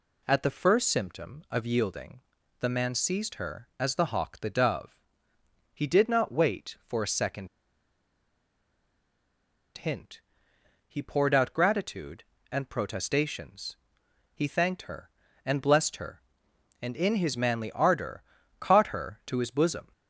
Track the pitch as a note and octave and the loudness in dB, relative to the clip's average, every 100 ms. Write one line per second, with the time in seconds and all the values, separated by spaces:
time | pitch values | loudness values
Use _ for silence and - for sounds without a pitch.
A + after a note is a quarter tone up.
0 | _ _ - C#3 C#3+ - F3+ A#3 - C3 | _ _ 0 2 2 2 4 4 2 -2
1 | F#2 - E2+ C#3+ - A#2+ A#2 A#2+ G#2 D2+ | -4 -10 -14 -14 -6 -4 0 0 0 -6
2 | C2 - _ _ _ _ B2 B2 B2 B2 | -14 -18 _ _ _ _ -2 -2 -2 -2
3 | - F#3+ G#3+ - E2+ - - - C#3 - | -2 -2 -4 -6 -8 -8 -16 -6 -4 0
4 | E3 G2+ - - G#2+ A2 B2 E2+ - _ | 0 0 -4 -6 -4 0 0 0 -10 _
5 | _ _ _ _ _ _ _ _ C#3+ F3 | _ _ _ _ _ _ _ _ 2 4
6 | A3 A#3 A3 B2 D3+ F#2 - - _ A2+ | 4 2 0 2 2 2 -10 -18 _ -2
7 | G#2 - G2+ - F#2+ _ _ _ _ _ | -2 -2 -2 -4 -14 _ _ _ _ _
8 | _ _ _ _ _ _ _ _ _ _ | _ _ _ _ _ _ _ _ _ _
9 | _ _ _ _ _ _ _ - E3 A#2 | _ _ _ _ _ _ _ -8 -6 -6
10 | - - _ _ _ _ _ _ _ C#3+ | -8 -20 _ _ _ _ _ _ _ -8
11 | C#3 C#3+ C#3+ C3+ B2+ - F3+ G#3+ - G2 | -2 0 4 4 2 2 2 2 -4 -10
12 | C#2+ - - _ _ C3+ C3+ B2+ G2+ G2 | -10 -14 -18 _ _ -6 -4 -4 -4 -4
13 | - C#3+ D3+ - D2+ - - - _ _ | -2 0 -2 -6 -14 -14 -14 -14 _ _
14 | _ _ _ _ C#3+ - F3+ F#3 - E2 | _ _ _ _ -4 0 -2 -4 -12 -14
15 | - _ _ _ B2+ C#3 C#3 D3 - - | -16 _ _ _ -4 0 6 4 4 -6
16 | E2 - _ _ _ _ _ _ B2 B2 | -12 -12 _ _ _ _ _ _ -8 0
17 | F#3+ A3+ E3+ B2 A#2+ A#2 A2 - D#3+ E3+ | 0 2 0 0 0 0 -4 2 2 2
18 | C2 - _ _ _ _ - G3 G#3+ F2+ | -2 -10 _ _ _ _ 6 6 6 -4
19 | C#2+ G#2 - B2+ A#2+ C#3 E3+ F2+ - _ | -8 -12 -6 -4 -2 2 0 0 -12 _